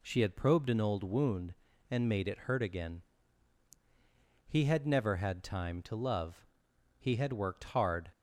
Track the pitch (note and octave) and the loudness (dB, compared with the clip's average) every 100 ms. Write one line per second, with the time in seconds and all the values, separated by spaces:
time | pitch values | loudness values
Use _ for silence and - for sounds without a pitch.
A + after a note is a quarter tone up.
0 | - B2+ G#2 - C3 E3 C3 A2 G#2+ G2+ | 0 2 2 2 4 4 4 2 2 0
1 | F#2+ A2+ C#3+ F#2+ F2 - _ _ _ B2 | -2 0 0 0 -6 -12 _ _ _ 0
2 | A#2+ G2+ F#2+ - - B2+ G#2+ F2+ E2 E2+ | 2 2 0 -4 -4 -2 -2 -4 -6 -8
3 | - _ _ _ _ _ _ - _ _ | -14 _ _ _ _ _ _ -20 _ _
4 | _ _ _ _ - D#3 C#3+ D#3+ D3 C#3 | _ _ _ _ -2 0 2 2 2 2
5 | A2 F2+ G2 F#2 - G2 F2 F2 - A2 | 2 0 -2 -4 -6 -4 -4 -6 -6 -6
6 | B2+ G2 E2 - - _ _ _ _ _ | -2 -2 -4 -10 -20 _ _ _ _ _
7 | C3 A#2 C#3 A#2 F#2+ - - C3 G2 E2+ | -2 0 -2 0 -2 -4 -4 0 2 0
8 | E2+ _ | -4 _